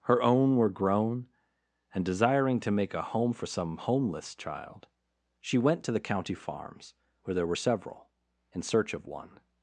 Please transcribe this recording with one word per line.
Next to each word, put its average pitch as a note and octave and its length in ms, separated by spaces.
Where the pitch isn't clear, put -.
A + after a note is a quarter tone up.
Her A#2+ 200
own C3 360
were A2 120
grown, G#2+ 580
and F#2+ 100
desiring B2 580
to A2 100
make G2+ 220
a E2 80
home A#2 320
for F#2+ 120
some E2+ 320
homeless A#2 580
child, - 520
she - 180
went C#3+ 260
to - 80
the A2 80
county G2 340
farms, - 600
where F#2+ 100
there F2 140
were E2+ 100
several, - 540
in F2+ 80
search G#2+ 320
of - 120
one. D2 340